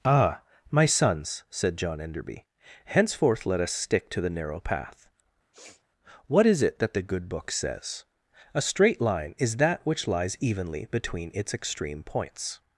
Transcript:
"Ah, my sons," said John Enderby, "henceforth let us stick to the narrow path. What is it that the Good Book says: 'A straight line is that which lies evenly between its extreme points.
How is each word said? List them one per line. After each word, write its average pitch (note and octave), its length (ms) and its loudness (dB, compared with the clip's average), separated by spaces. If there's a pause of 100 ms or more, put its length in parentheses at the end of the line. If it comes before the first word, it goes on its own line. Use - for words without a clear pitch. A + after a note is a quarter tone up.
"Ah, C3 380 4 (300)
my D#3 160 6
sons," F2 640 0
said F2 260 -2
John E2 240 -4
Enderby, D#2 460 -10 (380)
"henceforth E3 600 2
let F#2 160 0
us F2 100 -2
stick - 380 -2
to - 120 -4
the F2 100 -2
narrow D#2+ 280 -6
path. - 480 -8 (1200)
What G3 180 6
is G3 160 6
it - 160 2
that - 160 0
the G2+ 80 0
Good F#2 260 -4
Book E2 220 -8
says: - 540 -6 (500)
'A B2+ 80 0
straight - 400 2
line F2 380 0
is A2+ 160 0
that D#3 280 2
which D#3 220 -2
lies F#2 340 -2
evenly F#2 460 -2
between E2+ 480 -6
its - 220 -4
extreme D2+ 480 -6
points. - 560 -6 (180)